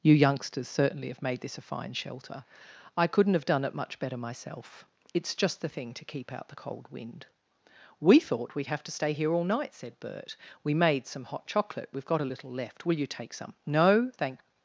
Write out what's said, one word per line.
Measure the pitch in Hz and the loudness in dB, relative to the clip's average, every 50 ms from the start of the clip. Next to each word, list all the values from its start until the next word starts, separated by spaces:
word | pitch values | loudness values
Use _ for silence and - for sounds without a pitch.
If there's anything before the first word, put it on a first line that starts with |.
"You | - 156 151 | 8 8 8
youngsters | 147 143 139 139 135 - - - 135 120 | 8 8 6 4 0 -4 -8 -8 -8 -8
certainly | - - - 139 139 - 143 131 127 | -4 0 2 2 2 0 -4 -8 -10
have | 131 - | -8 -6
made | 143 131 127 123 | -4 -4 -4 -4
this | - 139 - - | -8 -10 -12 -12
a | - | -10
fine | - 139 127 120 135 131 | -8 -8 -8 -6 -6 -8
shelter. | - - 127 123 127 - - - 135 - _ - - - - - - - - _ | -8 -8 -8 -10 -12 -12 -14 -14 -14 -14 _ -20 -20 -20 -20 -20 -20 -20 -8 _
I | 175 170 | 0 0
couldn't | 170 - 208 202 202 190 | 4 4 4 6 6 4
have | 165 - | 4 4
done | - 160 135 135 | 2 2 2 0
it | 135 - | -2 -4
much | 147 - - - _ | -4 -6 -6 -6 _
better | 147 131 131 | -6 -6 -4
myself. | 123 120 117 123 - - 135 - 127 - - - - - _ _ _ _ - _ | -6 -6 -8 -8 -10 -12 -12 -12 -12 -14 -16 -20 -20 -20 _ _ _ _ -6 _
It's | 175 - - - | -6 -4 -4 -2
just | - 202 175 - - | -2 -2 -2 -2 -4
the | - 151 | -8 -8
thing | - 147 127 117 117 | -6 -8 -10 -10 -12
to | - - | -12 -14
keep | - - 139 123 - 131 | -10 -10 -10 -8 -8 -10
out | - - - | -12 -12 -14
the | - | -16
cold | - - - - 120 123 - | -14 -10 -10 -10 -10 -12 -14
wind." | 131 127 120 117 - - - _ _ _ _ _ _ _ _ _ - - - - _ _ | -14 -12 -12 -12 -14 -16 -20 _ _ _ _ _ _ _ _ _ -20 -20 -20 -20 _ _
"We | 147 165 240 330 | 6 8 8 8
thought | - - 131 113 120 - - | 8 4 -2 -2 -2 -6 -6
we'd | 151 135 - | -8 -4 -4
have | 151 147 - | -6 -6 -6
to | - | -12
stay | - - 156 151 | -6 -4 -2 -2
here | 151 139 156 156 165 | 0 0 0 0 0
all | 170 175 | 0 0
night," | 180 214 269 294 - - | 0 -2 -2 -4 -8 -12
said | - - 117 - _ | -14 -16 -16 -14 _
Bert. | - 113 98 98 - - - _ - - - _ _ | -12 -10 -10 -10 -12 -14 -18 _ -18 -20 -20 _ _
"We | 151 151 | 0 2
made | 160 175 165 147 131 - | 4 4 4 4 2 -2
some | - - 139 123 | -8 -12 -12 -10
hot | - 143 - _ | -10 -10 -12 _
chocolate. | - - 214 202 - - - - - | -2 -2 -2 -2 0 -8 -10 -10 -8
We've | - 135 - | -10 -10 -2
got | - 165 151 | -2 0 0
a | 147 131 | 0 -4
little | 131 - - 131 | -4 -8 -10 -10
left. | 123 131 123 107 - _ - | -8 -8 -8 -10 -12 _ -2
Will | 170 170 | -2 0
you | 147 143 | 0 -2
take | - - - 117 - | -4 -6 -12 -12 -12
some?" | - - - - - _ _ | -12 -14 -14 -14 -16 _ _
"No, | 147 147 156 165 190 202 226 247 254 _ - | 0 4 6 6 8 6 6 4 0 _ -4
thank | 151 131 131 - _ _ _ _ | -6 -6 -6 -12 _ _ _ _